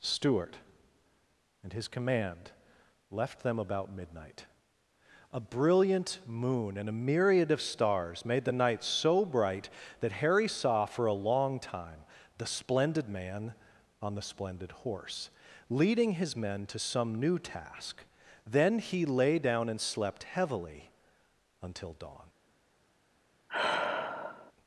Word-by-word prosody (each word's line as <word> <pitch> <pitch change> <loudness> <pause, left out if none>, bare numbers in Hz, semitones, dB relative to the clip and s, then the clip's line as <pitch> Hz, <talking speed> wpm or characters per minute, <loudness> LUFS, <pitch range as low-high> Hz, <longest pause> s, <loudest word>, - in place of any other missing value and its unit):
Stuart - - +1 1.0
and 95 -1 -15
his 110 0 -5
command 110 -8 -2 0.6
left 115 +6 -4
them 120 -3 0
about 100 -1 -4
midnight. 85 -5 -15 0.8
A - - -5
brilliant 180 - +3
moon 115 -3 -2
and 100 +1 -5
a 110 - -4
myriad 165 +6 +5
of 155 - +3
stars 90 -6 0
made 120 +3 +1
the 130 - +1
night 125 -2 +2
so 160 +10 +4
bright 95 - 0 0.3
that 115 -3 -2
Harry 180 - +4
saw 115 - +2
for 120 +3 -2
a 110 - +3
long 130 +6 +1
time 85 -8 -10 0.4
the - - -6
splendid 140 +3 +1
man 100 +3 -8 0.5
on 105 -1 -5
the 105 - -7
splendid 95 -3 -9
horse, - - -7 0.4
leading 210 - +4
his 175 -5 -2
men 100 -3 -4
to 110 +2 -9
some 115 -1 -1
new 165 +7 +2
task. 165 - -11 0.5
Then 150 - +4
he 185 -4 -1
lay 135 +2 +4
down 115 -6 +1
and 110 -1 -4
slept 105 -3 -2
heavily 85 - -4 0.7
until 90 -2 -11
dawn. - - -17
115 Hz, 125 wpm, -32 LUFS, 100-150 Hz, 1.0 s, myriad